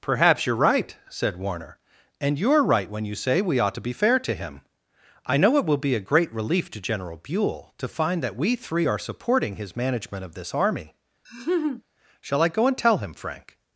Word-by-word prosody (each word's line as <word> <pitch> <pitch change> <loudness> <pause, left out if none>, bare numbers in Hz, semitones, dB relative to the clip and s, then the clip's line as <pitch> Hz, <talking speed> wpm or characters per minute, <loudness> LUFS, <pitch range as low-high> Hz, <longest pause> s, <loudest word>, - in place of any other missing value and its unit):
"Perhaps - - +4
you're - - +2
right," - - +2
said - - -3
Warner, 90 -3 -7 0.4
"and 140 0 0
you're 285 - +5
right 105 - +2
when 105 +1 -5
you 105 - -6
say 130 - +1
we 175 -10 +1
ought - - +1
to - - -7
be 125 - -2
fair 215 - +4
to 260 - -3
him. 70 -7 -9 0.6
I 130 - +1
know 205 - +5
it 285 - +2
will 150 -1 +3
be 140 -1 0
a 115 - +1
great 155 - +2
relief 115 +11 -1
to 105 - -10
General 90 -4 -4
Buell 180 - -3
to - - -5
find 165 +2 -1
that - - -4
we 190 - +2
three 170 -9 -1
are - - 0
supporting 240 - -1
his 105 -2 -9
management 120 -6 -3
of 85 - -14
this - - -9
army. - - -1 1.3
Shall 140 +3 0
I 170 - +5
go 220 +9 +2
and 265 -1 +2
tell 230 -5 +4
him, 80 - -8
Frank?" - - -11
140 Hz, 210 wpm, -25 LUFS, -, 1.3 s, you're